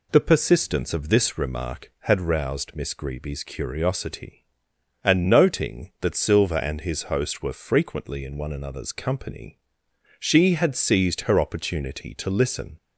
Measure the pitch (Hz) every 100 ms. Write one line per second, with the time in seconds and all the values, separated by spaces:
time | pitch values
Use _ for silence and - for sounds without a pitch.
0 | _ 151 - 165 - 175 - 73 64 80
1 | 73 110 - - 67 62 62 64 - _
2 | - 98 85 80 67 69 - 76 69 -
3 | 71 64 73 71 - - 67 71 85 92
4 | 80 - - _ _ _ _ _ _ _
5 | 101 92 90 120 185 - 60 58 - _
6 | 90 - - 104 98 82 71 78 90 76
7 | - 71 71 - 67 - - 139 170 -
8 | - 71 67 71 76 71 69 65 - -
9 | - 135 - - - _ _ _ _ _
10 | _ _ - 156 185 165 165 - - 98
11 | 92 - - 95 73 80 - 82 67 -
12 | 64 53 - 98 123 - 101 78 _